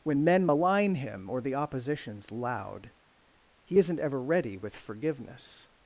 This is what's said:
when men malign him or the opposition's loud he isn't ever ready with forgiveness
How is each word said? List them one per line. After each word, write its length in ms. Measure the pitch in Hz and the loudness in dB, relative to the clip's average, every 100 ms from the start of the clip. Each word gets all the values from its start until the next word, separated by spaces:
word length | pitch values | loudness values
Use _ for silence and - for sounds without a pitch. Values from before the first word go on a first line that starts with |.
when 200 | 156 143 | 2 4
men 240 | 156 185 | 6 6
malign 500 | 180 147 180 196 202 | 6 4 4 4 2
him 340 | 170 123 104 95 | 0 -4 -8 -6
or 120 | 127 | -4
the 140 | 127 | -2
opposition's 760 | 131 147 135 123 147 - 104 - | -2 -2 -4 -2 -4 -6 -12 -10
loud 600 | 113 120 117 101 98 95 _ _ _ _ _ _ _ | -6 -4 -4 -6 -12 -16 _ _ _ _ _ _ _
he 140 | - 185 | 4 4
isn't 220 | 170 170 | 4 0
ever 220 | 147 135 | 0 -2
ready 360 | 127 175 127 98 | 2 0 0 -8
with 180 | 104 | -10
forgiveness 960 | - - 107 151 139 117 127 - - - _ | -10 -12 -4 -4 -4 -10 -14 -16 -16 -18 _